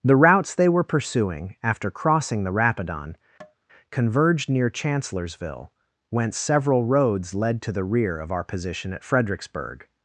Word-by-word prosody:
The 135 +1 +7
routes 170 +7 +7
they 180 0 +5
were 175 0 +4
pursuing, 105 - -2
after 110 -3 -2
crossing 155 -9 0
the 95 - -4
Rapidan, 90 -8 -1 0.7
converged 140 +6 +2
near 125 -3 +1
Chancellorsville, 85 - -5 0.4
whence 115 -1 -2
several 140 -5 +2
roads 110 -8 +1
led 115 +3 -1
to - - -5
the 95 - -3
rear 100 -3 0
of 80 +2 -10
our 90 -1 -3
position 95 0 -7
at - - -11
Fredericksburg. 110 - -3
115 Hz, 145 wpm, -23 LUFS, 95-135 Hz, 0.7 s, The